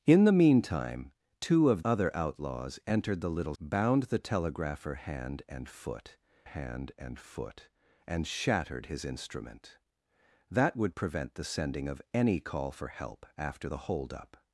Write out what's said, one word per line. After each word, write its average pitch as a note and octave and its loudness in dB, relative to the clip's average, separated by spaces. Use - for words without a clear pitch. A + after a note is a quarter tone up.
In F3 10
the G#3 8
meantime E2 4
two D#3+ 6
of F#2 2
other G2+ 2
outlaws C#2 -4
entered G#2+ 0
the F2 -2
little D#2 -2
bound A2 2
the A#2+ -2
telegrapher D#2 -4
hand C#2 -8
and C2 -10
foot - -12
hand C2 -10
and B1 -12
foot, - -12
and E2 -4
shattered E2 -4
his C#2+ -8
instrument. A#1 -12
That B2+ 2
would G#2+ 0
prevent D2+ -4
the D#2 -8
sending C#2+ -4
of C#2 -6
any A#2 4
call C#2 -4
for C2+ -10
help - -12
after D2 -6
the D2 -4
hold C#2+ -4
up. - -16